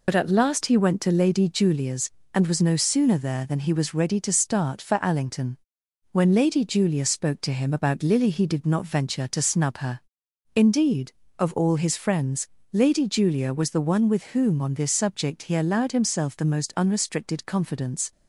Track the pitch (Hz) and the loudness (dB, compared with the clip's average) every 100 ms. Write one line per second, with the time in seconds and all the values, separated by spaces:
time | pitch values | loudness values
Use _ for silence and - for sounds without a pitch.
0 | - 180 165 196 262 294 - 233 190 185 | 0 0 2 2 2 0 0 2 2 2
1 | 185 175 185 185 190 - 196 147 131 127 | 0 2 2 2 0 2 0 0 -2 -6
2 | - - - 190 170 165 170 160 - 277 | -8 -10 -6 0 0 2 2 2 0 2
3 | 285 170 131 131 131 143 143 160 151 156 | 2 2 -2 -6 -4 -4 -2 -2 -2 -2
4 | 170 202 202 180 - 214 147 131 - 202 | 0 -2 0 -2 0 0 -2 -6 -4 -2
5 | - 156 135 - 127 127 _ _ _ _ | 0 0 -2 -4 -6 -8 _ _ _ _
6 | _ 185 180 196 294 302 214 202 185 147 | _ 2 4 4 2 0 0 0 2 0
7 | 135 - 160 143 - 131 135 151 143 139 | -2 -2 -2 -2 -4 -2 -2 0 0 0
8 | 156 226 240 165 185 160 156 160 170 151 | 0 2 2 0 0 0 0 0 0 -2
9 | 135 - 131 - - 175 147 - 127 123 | -2 -4 -4 -2 0 0 0 -2 -6 -8
10 | _ _ _ _ _ 220 220 233 311 156 | _ _ _ _ _ 4 4 4 2 0
11 | 131 _ - - 175 170 165 160 165 - | -4 _ -20 -4 -2 0 0 2 0 -2
12 | - 180 135 135 - - - 196 269 302 | -2 0 -2 -4 -8 -16 -6 0 2 2
13 | 240 - 196 143 131 135 160 165 151 196 | 0 2 2 2 -2 -2 -2 0 0 2
14 | 220 214 - 254 254 151 135 139 147 - | 2 0 -2 0 2 2 0 -2 -2 0
15 | 208 - 147 - - 170 160 208 254 254 | -2 -2 -6 -6 -4 -2 0 0 0 0
16 | 220 - 143 - 156 151 147 - 190 208 | 0 -2 -4 -2 -2 0 -4 -2 0 0
17 | - 156 - 160 - 196 165 135 131 147 | -2 -6 -6 -8 -4 -4 -2 -4 -6 -6
18 | - _ | -8 _